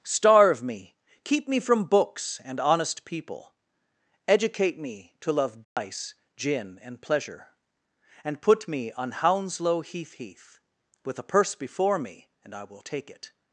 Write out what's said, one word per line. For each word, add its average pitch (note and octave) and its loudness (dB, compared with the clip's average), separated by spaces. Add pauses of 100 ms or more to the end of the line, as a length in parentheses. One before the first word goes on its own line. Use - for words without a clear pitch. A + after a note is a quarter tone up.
Starve G3+ 6
me, G#2+ -10 (280)
keep D4 0
me C4 2
from A3+ 2
books - 0
and C3 -8
honest D#3 0
people, D3 -12 (720)
educate G3 2
me A2 -12
to D#3+ -2
love C3 -2
dice, - -10 (200)
gin, A2+ -6
and A#2+ -18
pleasure, - -4 (760)
and D3+ -8
put G#3+ 2
me B2+ -6
on B2+ -6
Hounslow E3+ 0
Heath D#3+ -12
Heath, - -18 (460)
with B2+ -6
a B2 -12
purse - 2
before F#3 -2
me, F#2+ -12 (140)
and G#2 -16
I G2+ -12
will G2+ -18
take - -10
it. - -20 (200)